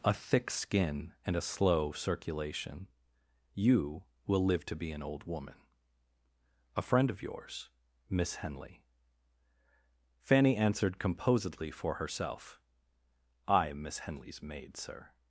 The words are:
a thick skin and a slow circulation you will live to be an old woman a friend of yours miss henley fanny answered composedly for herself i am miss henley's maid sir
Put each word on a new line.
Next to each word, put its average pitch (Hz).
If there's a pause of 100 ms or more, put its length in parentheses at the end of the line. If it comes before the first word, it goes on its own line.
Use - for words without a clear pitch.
a 104
thick -
skin 78 (140)
and 85
a 82
slow 80
circulation 76 (640)
you 92 (200)
will 95
live 90
to 85
be 80
an 73
old 73
woman 76 (1200)
a -
friend 127
of 95
yours - (400)
miss 87
henley - (1400)
fanny 135
answered 104
composedly 98
for 78
herself - (880)
i 92
am 73
miss 73
henley's 69
maid 73
sir - (200)